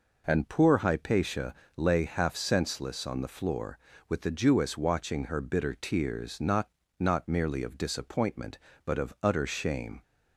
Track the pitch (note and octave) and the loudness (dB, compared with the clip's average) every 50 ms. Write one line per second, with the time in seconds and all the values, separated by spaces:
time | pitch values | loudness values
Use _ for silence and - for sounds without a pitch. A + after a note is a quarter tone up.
0 | _ _ _ _ _ - D#2+ D#2+ D2 _ - - D#3 E3 D3 A2+ - F#2+ E2 D#2 | _ _ _ _ _ 2 2 2 2 _ 2 4 6 6 6 4 4 2 2 2
1 | _ - A#2 G2 E2 - - - C2 B1 - - - _ _ - D#2+ F2 F2 E2+ | _ 2 2 2 2 0 -4 -6 -6 -6 -10 -14 -20 _ _ 0 2 4 4 4
2 | E2 D2+ - - F2 D#2+ - - - - B2 F#2 D#2+ - - - C#2+ C2 B1+ - | 2 0 0 0 0 0 0 -4 0 2 4 4 4 0 -2 -6 -6 -8 -8 -8
3 | - C2+ B1+ C2 C2 B1+ - - F#2+ F2+ D2+ A#1 A1 G#1 G1+ _ _ - - - | -8 -6 -4 -4 -6 -6 -6 -4 -2 -2 -2 -2 -4 -8 -10 _ _ -20 -20 -20
4 | _ _ E2 - - E2+ E2 D#2 G#2+ C#3 C#3 G2+ D2 C2 - - D2+ E2 E2+ D#2+ | _ _ -6 -4 -2 -4 -4 2 4 6 6 6 2 0 -2 -2 0 0 0 0
5 | - - E2+ D2 C2+ C2 D#2+ D2+ C2+ C2 - F2+ D2 C#2+ - _ - - - E2 | -2 -4 -4 -4 -4 -4 -4 -6 -4 0 0 0 0 -2 -6 _ -6 -2 0 0
6 | D2 C2 A1+ A1+ A#1+ - - - - - G2+ G#2+ G#2 _ _ _ _ _ _ _ | 0 0 -2 -6 -8 -10 -8 -4 -2 0 0 0 -2 _ _ _ _ _ _ _
7 | F#2 F#2 F2+ D#2 - - E2 F2 D#2+ D#2 C#2+ C2+ B1 A1+ - - E2 D2+ - C#2 | 2 2 2 2 0 0 0 2 2 0 0 -2 -4 -6 -6 -6 -6 -4 -4 -6
8 | C2 _ - B2+ A2+ G#2 - A#1+ A#1+ G#1+ - - _ - - _ _ - D2 - | -8 _ -2 -2 -2 -2 -2 -6 -10 -10 -12 -16 _ -20 -20 _ _ -4 -2 -2
9 | C#2 B1+ - _ - G#2 G2+ D#2 C#2+ - - - - F2 C#2+ B1+ A#1 A1 A1 A#1+ | -2 -4 -6 _ 0 2 2 2 -2 -2 -4 -4 -2 -2 -2 -2 -6 -8 -12 -14
10 | _ _ _ _ _ _ _ | _ _ _ _ _ _ _